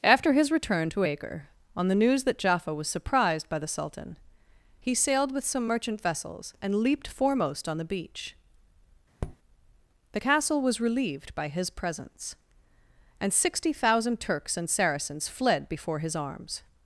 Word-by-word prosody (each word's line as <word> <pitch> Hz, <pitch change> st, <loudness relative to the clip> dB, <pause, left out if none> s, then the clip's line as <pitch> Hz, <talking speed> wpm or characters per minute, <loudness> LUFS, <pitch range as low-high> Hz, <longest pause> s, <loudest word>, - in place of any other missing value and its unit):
After 310 Hz, -4 st, +7 dB
his 295 Hz, +1 st, +5 dB
return 205 Hz, -, +1 dB
to 200 Hz, -, 0 dB
Acre, 145 Hz, -2 st, -3 dB, 0.3 s
on 180 Hz, +1 st, 0 dB
the 190 Hz, -, +3 dB
news 250 Hz, +6 st, +5 dB
that 250 Hz, -3 st, 0 dB
Jaffa 175 Hz, -4 st, +1 dB
was 150 Hz, 0 st, -6 dB
surprised 175 Hz, -, +1 dB
by 160 Hz, -, -3 dB
the 155 Hz, -, -7 dB
sultan, -, -, -7 dB, 0.6 s
he 255 Hz, -1 st, -2 dB
sailed 270 Hz, +2 st, +3 dB
with 275 Hz, -2 st, -4 dB
some 250 Hz, -4 st, 0 dB
merchant 230 Hz, -2 st, -2 dB
vessels, 170 Hz, -4 st, -4 dB
and 200 Hz, +2 st, 0 dB
leaped 280 Hz, +4 st, +1 dB
foremost 250 Hz, -, 0 dB
on 160 Hz, 0 st, -3 dB
the 165 Hz, +2 st, -8 dB
beach: 185 Hz, -3 st, -7 dB, 1.7 s
the 210 Hz, -, -3 dB
castle 290 Hz, +5 st, +3 dB
was 250 Hz, -4 st, +1 dB
relieved 235 Hz, -, -2 dB
by -, -, -3 dB
his 180 Hz, +4 st, -3 dB
presence; 170 Hz, -3 st, -8 dB, 0.9 s
and 195 Hz, 0 st, -1 dB
sixty 340 Hz, -3 st, +3 dB
thousand 230 Hz, -3 st, +2 dB
Turks 145 Hz, -, -2 dB
and 170 Hz, -1 st, -5 dB
Saracens 150 Hz, -5 st, +1 dB
fled 255 Hz, -2 st, +1 dB
before 160 Hz, -1 st, -5 dB
his 160 Hz, +1 st, -3 dB
arms. 145 Hz, -3 st, -7 dB
200 Hz, 155 wpm, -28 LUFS, 160-255 Hz, 1.7 s, After